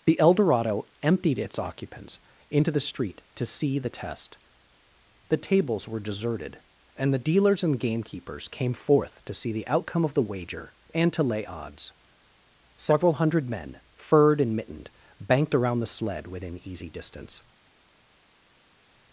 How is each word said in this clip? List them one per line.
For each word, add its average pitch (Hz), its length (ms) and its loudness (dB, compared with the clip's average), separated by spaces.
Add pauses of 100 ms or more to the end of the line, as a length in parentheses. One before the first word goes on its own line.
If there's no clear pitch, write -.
The 165 140 4
Eldorado 151 680 4 (160)
emptied 156 340 2
its 107 220 -4
occupants - 600 -8 (300)
into 147 220 2
the 147 80 0
street - 420 -4 (140)
to 123 100 -4
see 139 320 0
the 131 120 -4
test. - 480 -10 (920)
The 156 80 2
tables 139 500 0
were 110 120 -4
deserted, 107 600 -4 (360)
and 139 180 0
the 131 60 0
dealers 190 440 2
and 147 160 0
gamekeepers 104 680 -6
came 123 260 -4
forth - 520 2
to 104 80 -4
see - 180 2
the 110 160 -6
outcome 165 360 0
of 147 120 -2
the 135 80 4
wager 98 500 -8 (200)
and 165 200 2
to 165 100 0
lay 110 220 -2
odds. 73 480 -10 (840)
Several 156 380 4
hundred 156 340 2
men, 80 320 -8 (160)
furred 151 420 6
and 117 160 2
mittened, - 360 -8 (280)
banked 131 340 2
around 120 280 2
the 113 60 0
sled 90 420 -2
within 90 380 -10
easy 90 220 -8
distance. - 540 -8 (1700)